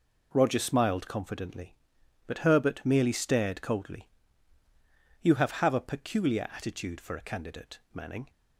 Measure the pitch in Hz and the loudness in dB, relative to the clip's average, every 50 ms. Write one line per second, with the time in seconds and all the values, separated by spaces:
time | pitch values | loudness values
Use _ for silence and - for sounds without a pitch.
0 | _ _ _ _ _ _ - 135 131 123 - 117 - - - 120 117 104 92 92 | _ _ _ _ _ _ 4 4 6 6 4 -2 0 2 2 4 4 4 2 -2
1 | - - - 110 92 - 107 98 95 87 - 90 90 - _ _ _ _ _ _ | -4 -6 -8 -8 -6 -6 -8 -8 -8 -10 -10 -14 -16 -16 _ _ _ _ _ _
2 | _ _ _ _ _ - 123 - - 165 156 151 135 139 131 - - 127 135 135 | _ _ _ _ _ -10 -10 0 4 6 6 6 4 2 -2 0 0 2 4 4
3 | 127 120 117 - - - 131 120 107 98 92 - - - 117 98 95 - 98 104 | 4 2 0 -2 0 0 0 2 2 0 -4 -6 -4 -2 -2 -2 -4 -10 -14 -16
4 | - _ _ _ _ _ _ _ _ _ - _ _ _ _ _ _ _ _ _ | -16 _ _ _ _ _ _ _ _ _ -20 _ _ _ _ _ _ _ _ _
5 | _ _ _ _ - 180 151 131 147 120 - - 175 160 131 120 - - - 139 | _ _ _ _ 2 2 4 4 2 0 0 0 0 2 2 0 -2 -4 -10 -10
6 | _ - - 220 190 143 113 104 - - - - - 117 - - - 90 85 - | _ -6 -4 -2 0 0 0 0 -4 -6 -10 -8 -10 -8 -8 -6 -8 -8 -10 -10
7 | - - 87 76 - - - 95 80 82 - - - _ - - _ _ _ 82 | -10 -12 -12 -12 -8 -10 -10 -8 -8 -10 -14 -14 -16 _ -20 -20 _ _ _ -14
8 | 78 80 87 107 139 _ _ _ _ _ _ | -12 -10 -10 -12 -12 _ _ _ _ _ _